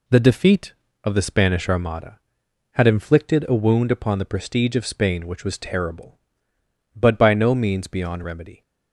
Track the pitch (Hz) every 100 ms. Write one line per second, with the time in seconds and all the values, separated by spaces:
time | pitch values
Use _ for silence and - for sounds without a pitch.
0 | _ 123 123 - 185 202 - _ _ _
1 | 107 101 - - 95 90 - 90 87 82
2 | - - _ _ _ _ _ - 117 107
3 | - 147 - 156 - 120 107 113 120 120
4 | 107 98 98 98 - 120 120 123 - -
5 | 101 87 85 90 101 - - 92 85 85
6 | - _ _ _ _ _ _ _ _ 107
7 | 117 110 110 104 113 131 107 95 - 95
8 | 87 87 85 85 85 - _ _ _